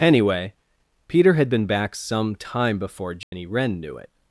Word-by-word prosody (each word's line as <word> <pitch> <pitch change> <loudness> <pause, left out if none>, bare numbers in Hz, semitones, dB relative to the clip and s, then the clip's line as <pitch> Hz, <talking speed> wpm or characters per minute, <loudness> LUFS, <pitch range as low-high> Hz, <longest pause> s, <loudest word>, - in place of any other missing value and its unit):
Anyway, 105 - +4 0.5
Peter 180 +2 +6
had 145 -3 +3
been 115 -5 0
back 105 -1 -1
some 110 -1 -3
time 115 0 -2
before 95 -2 -8
Jenny 90 0 -13
Wren 110 0 -2
knew 80 -2 -11
it. - - -19
105 Hz, 165 wpm, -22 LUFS, 95-120 Hz, 0.5 s, Peter